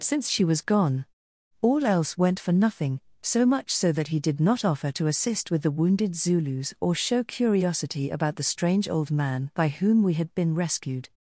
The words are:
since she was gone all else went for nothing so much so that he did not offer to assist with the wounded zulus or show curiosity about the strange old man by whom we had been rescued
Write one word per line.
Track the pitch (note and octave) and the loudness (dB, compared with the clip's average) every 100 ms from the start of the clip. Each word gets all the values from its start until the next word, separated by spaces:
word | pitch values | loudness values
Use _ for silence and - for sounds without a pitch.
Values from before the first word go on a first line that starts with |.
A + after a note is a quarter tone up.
since | - D4 A#3 | -2 -4 -2
she | - | 0
was | E3+ D#3+ | 2 0
gone | - G#3 E3 C3 - _ _ _ _ _ | 2 2 2 0 -6 _ _ _ _ _
all | A3+ C#4+ | 0 2
else | C4+ F3+ D#3 - | 2 2 0 0
went | F3+ F#3 | 0 0
for | - | 0
nothing | F3 A3 - C#3+ C3 - - | 2 2 0 -4 -4 -10 -12
so | - A#3 | -4 2
much | B3 C4 - | 2 2 -2
so | - F3+ | 0 0
that | D#3 D3+ | 0 -2
he | D#3 | -2
did | D#3 C#3+ | 0 2
not | D#3+ A#3+ | 2 2
offer | G3+ C#3+ D3 | 0 0 -4
to | - | -2
assist | D#3 D3+ A#3 A3 - | -2 0 -2 -4 -2
with | E3 | 0
the | D3+ | 0
wounded | D3 F3 G3 G#3+ | 0 2 2 0
zulus | E3+ F3 F3 D3 C3 C3+ - | -2 0 0 0 -4 -6 -4
or | F3 | -2
show | E3+ - B3 | -2 0 -2
curiosity | A#3+ - A#3+ G3+ F3+ E3 D3 D3 C#3 | -2 -2 2 2 2 -2 -4 -4 -4
about | D3+ D3+ | -2 -2
the | D3 | -2
strange | C#3 - F3 G3 G3 | -4 0 2 2 0
old | D#3+ D3 | -2 0
man | D3 C#3+ B2+ C#3 | 0 0 -2 -4
by | - D#3 | -2 -2
whom | C#3+ G3 A3 | 0 2 4
we | G3 | 4
had | D#3+ E3 | 0 -2
been | - E3+ | -2 0
rescued | D#3+ E3+ - C#3 C3 - _ _ | 0 -2 -4 -6 -8 -10 _ _